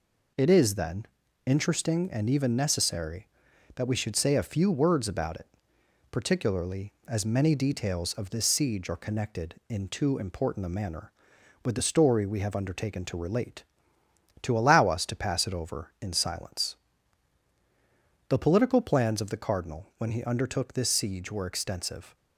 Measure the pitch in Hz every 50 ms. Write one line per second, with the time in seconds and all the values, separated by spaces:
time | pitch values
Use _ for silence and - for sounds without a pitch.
0 | _ _ _ _ _ _ _ - 135 151 190 185 135 104 98 104 85 80 87 98
1 | 110 _ _ _ _ _ _ _ _ - 131 151 - - 156 - - 165 165 170
2 | 180 190 - 113 104 113 135 143 139 123 117 123 139 151 - - - - - 85
3 | 82 78 82 87 - _ _ _ _ _ _ _ _ _ - - 127 123 127 -
4 | - 113 104 - - 143 143 123 87 - - 151 175 208 175 123 147 175 175 143
5 | 107 104 87 - 80 80 82 - - _ _ _ _ _ _ _ _ _ _ _
6 | _ _ - 123 - - 185 185 - 117 95 90 87 90 95 98 98 101 _ _
7 | _ - 117 110 98 110 113 131 143 160 156 127 135 139 139 - - 101 92 85
8 | 85 - - - 95 92 - 117 104 - - - 156 131 107 98 90 - 87 -
9 | - - 107 107 104 - _ 90 82 85 - - _ _ 117 101 98 92 - -
10 | 147 143 135 123 104 90 - - 131 127 - 104 95 87 87 101 107 95 80 78
11 | - - _ _ _ _ _ _ - - _ _ _ 131 104 247 - - - 165
12 | 160 135 120 110 101 95 107 101 98 104 - 101 98 95 92 - - 107 - 92
13 | 90 - - 85 85 85 107 123 113 - - - - _ _ _ _ _ _ _
14 | _ _ _ _ _ _ _ - - - 120 113 113 139 160 165 120 95 80 82
15 | - - 104 - - 104 87 - - 95 90 87 80 82 - 71 - - _ _
16 | - 98 85 - - 87 78 - - - - - - - - _ _ _ _ _
17 | _ _ _ _ _ _ _ _ _ _ _ _ _ _ _ _ _ _ _ _
18 | _ _ _ _ _ _ 135 123 - 151 165 208 254 254 - 247 240 - 156 135
19 | 117 110 110 104 110 98 110 107 - - 107 92 87 87 78 78 95 _ _ _
20 | 113 113 110 123 - 123 120 120 131 127 - 139 127 - - 131 123 - - -
21 | - 101 95 92 92 - 107 104 92 90 - - - - 98 90 - - - -
22 | - - _ _ _ _ _